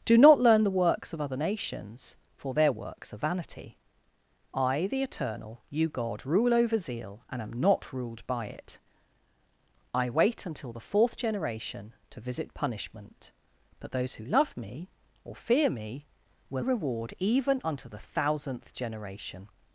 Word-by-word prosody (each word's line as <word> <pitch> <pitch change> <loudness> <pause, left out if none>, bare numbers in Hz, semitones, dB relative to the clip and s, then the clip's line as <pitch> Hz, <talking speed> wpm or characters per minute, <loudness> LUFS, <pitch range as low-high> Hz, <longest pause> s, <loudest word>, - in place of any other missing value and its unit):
Do 230 - +7
not 295 +3 +12
learn 225 -3 +7
the 200 - +3
works 180 -2 +2
of 160 - -4
other 135 -3 -3
nations, 145 - -3 0.2
for 135 -2 -6
their 150 0 +5
works 115 -3 -7
are - - -8
vanity. 165 - -4 0.8
I, 135 +6 +1
the 270 +5 -1
Eternal, 115 - -5
you 160 +2 +1
God, 120 -4 -5
rule 210 - +4
over 235 -1 +4
zeal 120 - -6
and 125 - -5
am 110 - -8
not 180 +9 +2
ruled 120 -3 -7
by 120 -4 -3
it; - - -6 1.1
I 125 0 +1
wait 185 - +3
until 140 -7 -5
the 115 - -10
fourth 215 - +2
generation 120 - -4 0.2
to - - -12
visit 125 +1 -4
punishment. 110 -6 -6 0.5
But - - -11
those 130 0 0
who 110 - -11
love 280 - +3
Me, 125 - -9 0.3
or - - -12
fear 270 +6 +3
Me, 120 +3 -7 0.5
will 130 - -3
reward 135 - -2
even 260 +7 +2
unto 145 -6 -3
the 105 -2 -12
thousandth 145 -1 -2
generation." 105 -4 -7
135 Hz, 155 wpm, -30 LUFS, -, 1.1 s, not